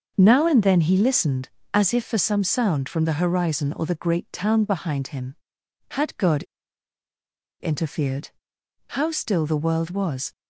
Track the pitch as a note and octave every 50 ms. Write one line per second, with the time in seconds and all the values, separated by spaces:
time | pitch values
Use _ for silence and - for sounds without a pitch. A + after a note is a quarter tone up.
0 | _ _ _ - F#3 G#3 A#3+ C#4 D#4+ E4+ D#4+ A#3+ F3+ G3 F#3 F3 D#3+ D#3 F#3+ F#3
1 | G#3+ C4 B3+ - - D3+ C3+ C3 C3 - _ - - _ - G#3 G3+ - - A#3+
2 | - - - G#3 - - G#3 G3+ G3 - - B3+ A#3 G3+ D#3+ C#3 C3+ - - E3
3 | D#3+ D#3+ D3+ D3 F3+ F3 F3 F3+ F3 E3 D3+ - D3 C#3 - - E3 D3+ F3 -
4 | - E3+ E3+ E3+ - _ - - F#3 G#3+ A3 A3 G#3+ F#3+ G3 E3 - E3 D3 C#3
5 | C3+ - - C3 B2+ B2+ - _ _ _ _ _ _ _ _ _ _ _ - -
6 | D4 - - - G3+ F3 D#3 C#3+ - _ _ _ _ _ _ _ _ _ _ _
7 | _ _ _ _ _ _ _ _ _ _ _ _ - E3 D3+ - E3 D3 - -
8 | D3 C3+ C3+ C#3 - - _ _ _ _ _ _ _ _ _ _ _ _ - B3
9 | D4+ E4 D#4 - - - G3+ E3+ D#3 D3 D#3+ D3 D#3 E3 E3 D#3+ E3 D#3+ F3+ G3
10 | G3 E3+ C3+ C3 - - _ _ _